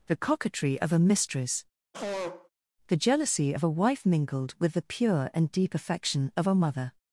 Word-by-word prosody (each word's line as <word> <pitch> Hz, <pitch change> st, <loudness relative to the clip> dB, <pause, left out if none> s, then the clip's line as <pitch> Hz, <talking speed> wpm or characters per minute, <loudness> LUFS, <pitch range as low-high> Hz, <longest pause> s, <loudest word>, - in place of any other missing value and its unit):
The 165 Hz, -, +1 dB
coquetry 175 Hz, -, -1 dB
of 160 Hz, -, -1 dB
a 170 Hz, -, +4 dB
mistress, 165 Hz, -9 st, +2 dB, 1.2 s
the 180 Hz, -, +2 dB
jealousy 235 Hz, -, +2 dB
of 140 Hz, +2 st, -5 dB
a 170 Hz, -, +3 dB
wife 215 Hz, -, +1 dB
mingled 140 Hz, -7 st, 0 dB
with 170 Hz, -2 st, +1 dB
the 175 Hz, -, -2 dB
pure 170 Hz, -, 0 dB
and 165 Hz, -2 st, +1 dB
deep 185 Hz, +2 st, 0 dB
affection 155 Hz, -4 st, -2 dB
of 170 Hz, +2 st, 0 dB
a 195 Hz, -, +4 dB
mother. 140 Hz, -9 st, 0 dB
165 Hz, 170 wpm, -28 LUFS, 140-190 Hz, 1.2 s, a